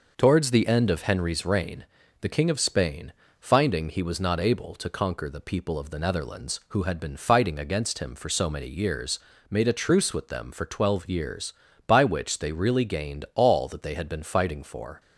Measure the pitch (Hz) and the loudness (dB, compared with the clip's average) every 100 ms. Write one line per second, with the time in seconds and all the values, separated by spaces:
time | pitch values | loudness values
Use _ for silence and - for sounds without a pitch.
0 | _ - 123 156 139 120 107 120 113 82 | _ 4 6 6 6 2 4 4 4 2
1 | - 95 85 80 85 98 - 78 - _ | 2 0 0 -2 0 0 0 -10 -16 _
2 | _ _ - - 165 147 - - 85 69 | _ _ -4 0 0 0 0 0 0 -4
3 | - - _ _ - 127 147 82 80 98 | -14 -18 _ _ 2 4 4 0 -2 -4
4 | 85 85 92 85 101 120 85 85 87 - | -4 -2 0 2 0 0 -4 -10 -10 -4
5 | 95 85 73 71 - 92 85 76 71 76 | -4 -2 -8 -10 -6 -6 -4 -6 -6 -4
6 | 85 90 64 - 123 - _ 107 90 82 | -2 -2 -6 -10 -10 -10 _ -2 -2 -4
7 | 78 67 - 120 107 73 73 98 120 - | -8 -4 4 4 4 -4 -4 -2 -2 -6
8 | 69 60 80 - 87 73 62 71 101 67 | -8 -8 -6 -2 -2 -2 -6 -4 -2 -2
9 | - - _ _ _ 101 113 113 - 190 | -6 -8 _ _ _ 0 0 0 2 2
10 | - 80 - 65 58 - - - 104 101 | 2 -4 -6 -10 -10 -8 -8 0 2 2
11 | - 90 69 - - _ _ _ - 120 | -2 -4 -4 -8 -12 _ _ _ 4 6
12 | 135 76 - - 76 78 104 127 117 82 | 6 0 -4 -4 -4 0 0 2 0 -4
13 | 73 71 - - 123 82 65 - 78 76 | -6 -8 -6 4 6 4 0 -8 -6 -6
14 | 76 80 73 95 92 76 69 - 60 78 | -6 -8 0 0 0 -4 -10 -12 -12 -14
15 | _ | _